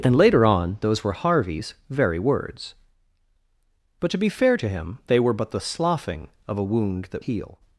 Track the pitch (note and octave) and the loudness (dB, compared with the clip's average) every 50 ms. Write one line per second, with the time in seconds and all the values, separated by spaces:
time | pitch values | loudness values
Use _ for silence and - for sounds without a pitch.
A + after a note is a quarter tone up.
0 | - B2+ A#2+ C#3+ G3+ A#3 - B2+ A2+ A2 G#2 F2+ F2 E2+ G2 - - G#2+ A2 - | 2 4 4 6 6 6 6 6 6 6 6 4 2 -2 -4 -2 0 -2 -2 0
1 | - G2+ F#2 - - E3+ F3 D3+ G2+ F#2 D#2 E2 A2 - - _ _ _ C3+ C#3+ | -2 -4 -4 -2 -2 0 0 0 0 -2 -6 -8 -8 -10 -16 _ _ _ -2 0
2 | C3 F#2 E2 E2+ G2 C#3 C3+ F#2+ - - - - - - - _ _ _ _ _ | 0 0 0 0 0 0 0 -2 -4 -8 -12 -16 -18 -20 -20 _ _ _ _ _
3 | _ _ _ _ _ _ _ _ _ _ _ _ _ _ _ _ _ _ _ _ | _ _ _ _ _ _ _ _ _ _ _ _ _ _ _ _ _ _ _ _
4 | - F3 - F#3 G#3+ G#3+ - - B3+ C4 B3 - - G#2 F#2+ E2+ E2 E2 A2 - | -4 -4 -2 0 -2 -2 0 2 2 2 2 2 -2 -4 -4 -4 -6 -8 -12 -14
5 | _ - B2+ A#2+ A#2+ B2 A2+ - G#2+ - - G2+ - - - - E3 E3+ E3+ D3 | _ 2 2 4 4 2 0 0 -4 -4 -4 -6 -6 -6 -6 -2 -2 -2 -2 -2
6 | - - E2 D#2+ C2+ - _ _ _ - G#2 G2+ G2+ G2 A2 A#2 G#2+ G2 F#2 F#2 | -4 -8 -8 -8 -12 -16 _ _ _ -8 -4 -4 -2 -2 0 0 0 -2 -4 -6
7 | F#2 - - - - - A#2+ F#2 - - - _ _ _ _ | -8 -8 -12 -10 -6 -6 -6 -6 -6 -10 -16 _ _ _ _